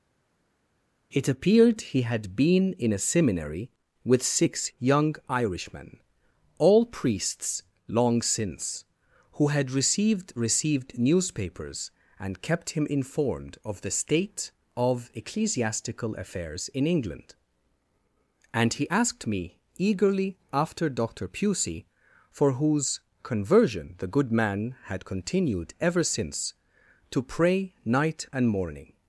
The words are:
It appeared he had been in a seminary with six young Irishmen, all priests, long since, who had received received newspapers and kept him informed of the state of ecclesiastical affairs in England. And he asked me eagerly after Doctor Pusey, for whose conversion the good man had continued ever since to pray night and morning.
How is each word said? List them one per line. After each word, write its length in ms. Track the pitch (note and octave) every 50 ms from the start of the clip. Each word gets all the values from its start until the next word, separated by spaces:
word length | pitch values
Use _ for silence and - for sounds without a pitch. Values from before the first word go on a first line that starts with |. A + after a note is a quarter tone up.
| _ _ _ _ _ _ _ _ _ _ _ _ _ _ _ _ _ _ _ _ _ _
It 160 | - C#3 -
appeared 540 | D3 B2+ - - F3 G#3+ A#3 A3+ A#3+ A3 A3
he 200 | - - - C3+
had 360 | A#2+ A#2 A#2+ A2+ G#2+ F#2+ F#2+
been 340 | A2+ C#3 E3 F3+ F#3 F#3+ F#3+ F3+ -
in 140 | A#2+ A2+ G#2
a 40 |
seminary 720 | G2 - - - E3+ E3 B2 F#2+ E2+ D#2 D2+ D2+ F2 A#2 - _ _ _ _ _ _ _
with 160 | A2 B2+ B2 -
six 480 | - - - E3+ - - - - - _ _
young 360 | B2 C3 C#3 D3 D3+ D#3 D3+ - _
Irishmen, 720 | - B2 B2 A#2+ G#2 F2+ E2 - - - C#2+ - - - _ _ _ _ _ _ _ _ _ _ _ _
all 280 | _ D3+ F3+ G3+ A3+ A#3
priests, 800 | A#3 - - - C3+ G#2+ F#2 - - - _ - - - - _ _ _ _ _
long 360 | - G2 A2 B2 A#2+ A#2 A#2+
since, 640 | - - - - A2 F#2+ C2+ - - - - - - _ _ _ _ _ _ _ _ _ _
who 140 | - D3+
had 240 | D3 D3 C#3+ C#3 B2+
received 600 | C3 C3+ C3 - - - G#3 A3 A3 F#3 - - -
received 640 | A#2+ A#2 A2+ - - - D#3 D3 C3+ B2+ - -
newspapers 920 | B2 A#2+ C3 E3 F#3 F3 - - - G2 E2+ - - D#2 C#2+ C2+ - - - _ _ _ _ _
and 220 | _ F#2+ G2 F#2 -
kept 300 | - - D#3+ F3 - -
him 160 | - D#3+ D3+
informed 720 | - C#3+ C#3 C3 - - - D3 B2 F2 C#2+ C#2 C#2 - - _
of 160 | G#2+ G2+ -
the 80 | - G2+
state 600 | - - - - D3+ E3 G3 G#3 _ - - - _ _ _ _ _
of 320 | B2 B2 B2+ B2+ B2 A#2+ - _
ecclesiastical 1000 | A2+ - - - G#3+ A3 G#3 - B2+ A2+ A2 G#2+ - - - A2 - A#2+ A2 A2
affairs 540 | - G#2 - - F#2+ E2+ D#2 D#2 - - -
in 180 | - B2+ C#3
England. 480 | D#3+ F3+ D#3+ A#2 F2+ C#2+ - - - - _ _ _ _ _ _ _ _ _ _ _ _ _ _ _ _ _ _ _ _ _ _ _ -
And 180 | A2+ A#2 A#2
he 180 | - - C#3+
asked 380 | - E3+ G#3+ A#3+ A#3 - _ -
me 320 | A#2 G#2 F#2+ F2 G2+ _ _ _ _ _
eagerly 600 | - F3 G#3 G#3+ F3+ G#3 G3 G2 F#2+ F#2+ G3 F#3+ _ _ _ -
after 360 | C#3 D#3 - - - E3+ D3+
Doctor 380 | B2+ A#2+ A2+ A2 - - F#2+
Pusey, 580 | F2+ - - G2 G#2 F#3+ - - F2 E2 - - _ _ _ _ _ _ _ _ _
for 220 | _ - D3 C#3+
whose 480 | C3 B2 D3+ D3+ D3+ D3 C#3 - - - _ _ _ _ -
conversion 720 | - B2 G#2+ G2 G#2 F3 A3+ A#3 D3+ G#2 F2 D2 C#2+ F2+
the 100 | - G2
good 240 | F#2 F#2+ C#3 C#3 A#2
man 440 | A2+ A2+ A2+ G#2 G2 G2+ G#2+ B2 C3 - -
had 200 | - G2 - -
continued 680 | - G2+ F#2 - - - F#3 F#3+ C#3+ G2+ F2+ E2 - - _
ever 240 | D#3 F3 F3 F3+ D#3
since 500 | - - - G2+ D2 - - - - - _ _ _ _ _ _ _ _ _ _ _
to 140 | - C#3 B2
pray 500 | - - - E3 F3 F#3 F#3+ F#3+ F#3 _ _ _
night 440 | A2 A#2+ C3+ D3+ D#3+ D#3 - - -
and 160 | - C3 B2
morning. 460 | A#2 G#2 F#2+ F2+ E2 D2 C#2+ C#2 - _ _ _